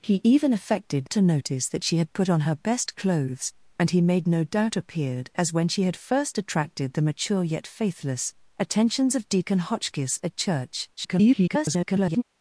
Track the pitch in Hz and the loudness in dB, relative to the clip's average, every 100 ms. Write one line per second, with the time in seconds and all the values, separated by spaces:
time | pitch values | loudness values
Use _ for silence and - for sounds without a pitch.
0 | - 196 226 285 294 220 - 196 - 143 | 2 2 6 4 4 0 0 -2 0 -4
1 | 135 214 185 151 - 131 - - - 165 | 0 2 4 4 0 -4 -4 -4 -2 0
2 | 165 - 220 170 151 151 214 247 - - | 0 0 0 2 0 -2 -2 -2 -4 -4
3 | 190 170 127 127 - - - - 170 180 | 0 0 -2 -6 -10 -12 -18 -2 2 4
4 | 170 180 170 165 156 214 220 196 - 170 | 2 2 0 0 0 -2 -2 -4 -6 -6
5 | 139 127 127 - 165 165 170 - 185 175 | -4 -4 -6 -4 -2 0 0 0 -2 -2
6 | - 262 294 - 196 165 147 - 135 151 | -2 -2 -2 -6 -4 -4 -4 -4 -4 0
7 | 151 147 - 196 175 160 - - 214 - | -2 -2 -2 -2 -2 -4 -8 -6 -4 -4
8 | 139 127 - - - - 196 214 226 - | -6 -6 -8 -10 -20 -6 -2 2 2 2
9 | 262 262 - 190 - 190 170 220 - - | 0 0 0 -2 2 -2 0 -6 -4 -6
10 | 135 - 170 - - 151 123 - - - | -4 -4 -6 -4 -2 -2 -4 -10 -12 -12
11 | - 185 214 262 175 294 302 170 175 196 | -2 4 6 6 2 2 0 -2 0 0
12 | 185 165 - _ | 2 0 -4 _